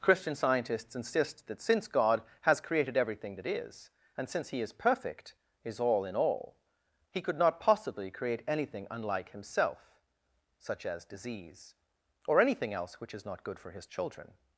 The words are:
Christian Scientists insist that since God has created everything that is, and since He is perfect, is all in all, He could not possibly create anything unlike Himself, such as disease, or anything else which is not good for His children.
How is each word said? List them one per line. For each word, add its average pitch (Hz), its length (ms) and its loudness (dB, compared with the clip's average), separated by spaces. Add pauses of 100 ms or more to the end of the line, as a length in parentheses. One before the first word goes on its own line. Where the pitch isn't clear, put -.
Christian 180 320 4
Scientists 127 640 0
insist - 540 -2
that 104 120 -8
since 226 280 2
God 113 340 4 (200)
has 151 180 6
created 135 360 0
everything 107 380 0
that 95 120 -8
is, - 440 -8 (260)
and 131 120 -6
since 160 220 -4
He 127 100 -4
is 107 120 -4
perfect, - 600 -2 (300)
is 113 160 -8
all 113 240 2
in 92 100 -6
all, 131 420 -2 (540)
He 190 100 -4
could 165 160 -4
not 165 220 4
possibly 120 500 2
create 117 380 -4
anything 143 460 -4
unlike 104 400 -4
Himself, 101 460 0 (760)
such - 300 -8
as 85 180 -4
disease, 98 720 -12 (540)
or 156 120 6
anything 175 320 2
else 92 280 -6
which - 120 -12
is 104 120 -12
not 95 180 -8
good 95 160 -8
for 87 140 -14
His 92 140 -14
children. - 440 -6 (260)